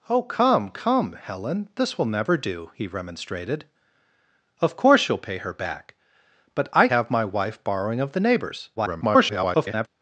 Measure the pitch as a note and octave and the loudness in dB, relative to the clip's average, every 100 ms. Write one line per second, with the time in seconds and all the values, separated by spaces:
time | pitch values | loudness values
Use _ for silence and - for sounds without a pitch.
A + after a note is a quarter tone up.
0 | - B3 A#3+ - B3+ F#3 G2 - A3+ B3+ | 0 -2 0 2 4 4 0 -4 0 0
1 | G#2 - - F#2+ G#2+ F#3+ G3+ - B3 - | 0 -6 -10 -8 -4 -4 -6 -4 -4 -2
2 | B2 G#2+ G#2+ E3+ A2 E2+ E2 - G2+ F#2+ | -2 0 0 0 -2 -6 -10 -8 -6 -6
3 | F2 E2+ - F2+ F2+ D#3 - _ _ _ | -8 -12 -8 -8 -6 -6 -8 _ _ _
4 | _ _ _ _ _ _ D#3+ - C4 C#4 | _ _ _ _ _ _ -2 4 6 6
5 | - G2+ - F#2 - F2 F2+ D2 - _ | 4 -2 -4 -8 -8 -6 -8 -8 -14 _
6 | _ _ _ _ _ - C#3 D#3+ B3 A#2+ | _ _ _ _ _ -4 0 4 4 4
7 | A#2 A#2 G#2+ G2+ G2 - - G2 G2+ A#2 | 2 0 0 -2 -4 -4 -4 -2 -2 -2
8 | C#3+ F#3 A3 B3 F2 - - - G2+ E2 | -2 0 2 0 -2 -10 -12 -4 -2 0
9 | A2+ G#2 G2 G2+ F2+ A#2+ G2 G#2+ A2+ _ | 4 4 4 0 2 0 0 -4 -6 _